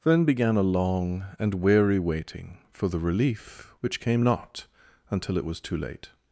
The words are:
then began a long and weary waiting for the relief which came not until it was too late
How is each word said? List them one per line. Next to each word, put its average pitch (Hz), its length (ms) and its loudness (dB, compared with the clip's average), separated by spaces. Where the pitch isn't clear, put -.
then 165 220 4
began 120 320 2
a 101 60 4
long 92 600 0
and 104 180 -2
weary 101 440 4
waiting 87 600 -6
for - 160 -4
the 87 120 -2
relief 107 800 -4
which - 180 -6
came 120 240 0
not - 460 -2
until 92 260 -2
it - 80 -2
was 82 160 -6
too - 160 -6
late 71 340 -8